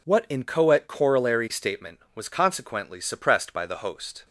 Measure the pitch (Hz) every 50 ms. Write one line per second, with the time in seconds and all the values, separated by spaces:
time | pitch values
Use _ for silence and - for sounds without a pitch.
0 | _ 160 196 - - _ 147 131 123 - - 165 165 160 147 143 - - - -
1 | 147 139 135 131 123 120 117 117 117 110 - - - 101 98 - 92 85 87 _
2 | _ _ _ 110 107 - - - 180 190 185 - 123 - 117 104 101 - 90 90
3 | - - - - - 143 120 98 - - _ 87 87 87 90 80 - 98 82 -
4 | - - - - - _